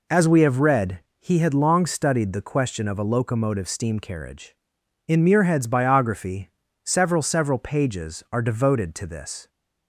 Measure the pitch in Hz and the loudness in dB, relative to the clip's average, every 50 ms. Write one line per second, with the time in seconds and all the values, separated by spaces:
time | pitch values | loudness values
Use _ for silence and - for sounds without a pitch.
0 | _ _ 156 180 165 160 165 165 156 147 127 127 143 156 143 113 98 92 95 90 | _ _ 2 4 4 6 6 6 6 4 4 2 2 4 4 2 0 -2 -6 -10
1 | _ _ _ _ _ - 180 165 165 165 135 143 147 156 165 180 180 - - - | _ _ _ _ _ 0 0 2 2 2 2 2 2 4 2 2 2 -2 -2 -2
2 | - 143 131 120 110 98 90 101 - - - 143 127 117 - - 107 104 101 101 | 0 0 2 2 0 -2 -4 -6 -8 -2 -2 -2 -2 -2 -4 -6 -4 -4 -4 -4
3 | 104 104 117 123 127 - 123 113 110 107 104 101 90 - - - 117 113 110 104 | -2 0 0 -2 0 -2 -2 -2 -2 -2 -2 -4 -6 -6 -6 -4 -4 -2 -4 -4
4 | - - 95 80 69 62 67 - - - _ _ _ _ _ _ _ _ _ _ | -6 -8 -10 -10 -10 -12 -14 -16 -18 -20 _ _ _ _ _ _ _ _ _ _
5 | _ - 160 165 165 180 196 214 190 180 170 143 123 113 127 123 127 131 135 135 | _ 0 2 4 4 4 4 4 4 2 2 0 0 0 0 0 2 4 4 4
6 | 127 113 101 - - 95 92 95 95 _ _ _ _ _ _ _ _ - - 180 | 4 0 -4 -6 -6 -8 -8 -8 -10 _ _ _ _ _ _ _ _ -4 0 0
7 | 185 170 175 160 139 - - 165 156 143 135 120 - - 143 147 143 127 101 90 | 0 2 0 -2 0 0 -2 -2 0 0 -2 -4 -4 -4 -2 -2 -2 -2 -2 -6
8 | 80 80 85 - - _ - 123 117 123 110 110 139 139 139 120 98 82 80 - | -8 -10 -12 -14 -14 _ -6 -4 -2 -2 -2 0 2 2 2 0 -2 -6 -8 -12
9 | 98 80 82 73 69 - - - - _ _ _ _ _ _ _ _ | -12 -12 -12 -14 -12 -14 -14 -16 -16 _ _ _ _ _ _ _ _